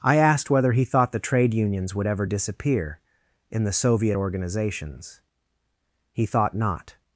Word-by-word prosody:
I 130 Hz, +3 st, +5 dB
asked 155 Hz, -2 st, +4 dB
whether 135 Hz, -2 st, +4 dB
he 130 Hz, +2 st, +2 dB
thought 125 Hz, +1 st, +2 dB
the 115 Hz, -, -3 dB
trade 125 Hz, -2 st, +2 dB
unions 100 Hz, -4 st, -2 dB
would 100 Hz, +1 st, -2 dB
ever 105 Hz, -1 st, -1 dB
disappear 100 Hz, -, -3 dB, 0.5 s
in 110 Hz, 0 st, -2 dB
the 100 Hz, -, -1 dB
Soviet 110 Hz, -1 st, +2 dB
organizations. 95 Hz, -, -5 dB, 0.9 s
He 115 Hz, -2 st, -1 dB
thought 105 Hz, -3 st, 0 dB
not. 105 Hz, -6 st, -4 dB
105 Hz, 150 wpm, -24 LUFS, 100-125 Hz, 0.9 s, I